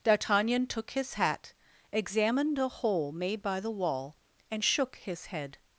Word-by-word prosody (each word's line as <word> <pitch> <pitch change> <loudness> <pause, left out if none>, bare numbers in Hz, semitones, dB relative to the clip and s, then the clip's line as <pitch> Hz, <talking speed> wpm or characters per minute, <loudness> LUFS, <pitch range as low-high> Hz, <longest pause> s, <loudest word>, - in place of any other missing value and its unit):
D'Artagnan 220 +3 +4
took 225 -2 -5
his 270 -1 -2
hat, - - 0 0.4
examined 220 +8 +2
a 265 - +3
hole 190 - 0
made 185 +6 -3
by 195 -3 -1
the 225 +3 -4
wall, 155 -8 -2 0.3
and 215 -1 -3
shook 265 -2 +3
his 180 -3 -8
head. 145 -6 -7
215 Hz, 155 wpm, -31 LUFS, 180-235 Hz, 0.4 s, D'Artagnan